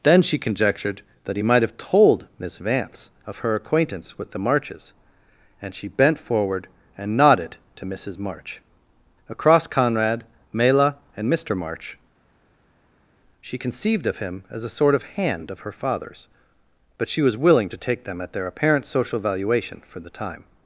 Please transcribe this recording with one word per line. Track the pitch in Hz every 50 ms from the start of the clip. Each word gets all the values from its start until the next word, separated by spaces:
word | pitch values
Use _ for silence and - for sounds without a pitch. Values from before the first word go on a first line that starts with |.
| -
Then | 147 170 185
she | 170 - -
conjectured | - - 117 104 - 110 101 98 - - 104 98 - _ _ _ _ _
that | - 95
he | 104 104
might | 113 120 123
have | 113 107 -
told | - - - - 202 214 170 117 82 - _ _ _
Miss | 92 87 -
Vance | - 90 107 123 131 - - - - - - _ _ _
of | - 101 -
her | - 113 110
acquaintance | 104 - - 151 160 165 - 101 85 78 - -
with | - 98 -
the | - 95
Marches, | 98 117 139 143 - - - 80 - - _ _ _ _ _ _ _ _ _ _ _ _ _ _
and | - 98 92
she | - -
bent | 98 - - 131 151 156
forward | - - - 120 110 104 95 95 92 92 - _ _ _ _ _
and | - 101 104 107
nodded | 120 147 147 127 90 82 - - - _ _ _
to | -
Missus | - 95 95 92 - 101 90 87
March | 101 98 90 - - - - - _ _ _ _ _ _ _ _ _ _ _ _ _ -
across | 113 - - 151 160 165 -
Conrad, | - - 139 127 120 113 110 110 110 117 117 117 _ _ _ _ _
Mela, | - 110 120 127 135 139 139 147 139 _ _ _ _
and | - 107 120
Mister | 165 - - - 104
March. | 92 85 80 82 - - - - _ _ _ _ _ _ _ _ _ _ _ _ _ _ _ _ _ _ _ _ _ _ _ _ _ _ _ _ _
She | - - -
conceived | 123 - 127 - - - 214 220 190 120
of | 110 -
him | - 104 90 90 92 - _
as | 113 113 113
a | 117
sort | - - 147 143 139
of | 135 -
hand | - - - 196 151 101 82 82 -
of | 95 -
her | - 107
father's, | 101 _ - 135 117 85 - - - - - _ _ _ _ _ _ _ _ _ _ _ _ _ _
but | - 117
she | - - 160
was | 147 127 107
willing | 113 143 175 160 123 104
to | 87 -
take | 95 - 131 123 - -
them | - 90 87
at | 90 90
their | - 101 92
apparent | 92 - - 151 156 151 139 -
social | - - 139 117 - - 113
valuation | 98 107 95 95 98 104 120 117 - - - - -
for | _ - 90
the | 82 85
time. | - - 110 92 80 - - _ _ _ _